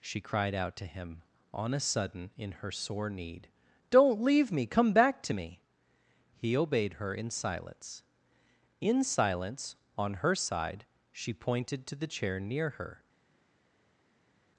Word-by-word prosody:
she -, -, -5 dB
cried 100 Hz, -2 st, -1 dB
out 90 Hz, -2 st, -3 dB
to 100 Hz, -, -8 dB
him, 85 Hz, -1 st, -12 dB, 0.3 s
on 110 Hz, +5 st, -3 dB
a 140 Hz, -, 0 dB
sudden, 95 Hz, -7 st, -2 dB
in 100 Hz, -3 st, -9 dB
her 75 Hz, -, -9 dB
sore 105 Hz, +1 st, -4 dB
need, 90 Hz, 0 st, -11 dB, 0.4 s
"don't 255 Hz, -3 st, +9 dB
leave 280 Hz, 0 st, +5 dB
me! 135 Hz, -7 st, 0 dB
Come 230 Hz, -, +4 dB
back 255 Hz, +5 st, +7 dB
to -, -, -2 dB
me!" 90 Hz, -3 st, -6 dB, 0.8 s
He 115 Hz, +1 st, -1 dB
obeyed 125 Hz, -, +1 dB
her 100 Hz, -1 st, -5 dB
in 110 Hz, +3 st, -6 dB
silence. 115 Hz, -, -6 dB, 0.8 s
In 235 Hz, +7 st, +3 dB
silence, 100 Hz, -, 0 dB, 0.2 s
on 100 Hz, -3 st, -3 dB
her -, -, +4 dB
side, -, -, -3 dB, 0.3 s
she -, -, -6 dB
pointed 125 Hz, +2 st, -3 dB
to -, -, -7 dB
the 160 Hz, +3 st, -5 dB
chair 105 Hz, -, -3 dB
near 140 Hz, +11 st, -2 dB
her. -, -, -12 dB
110 Hz, 150 wpm, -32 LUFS, 95-160 Hz, 0.8 s, don't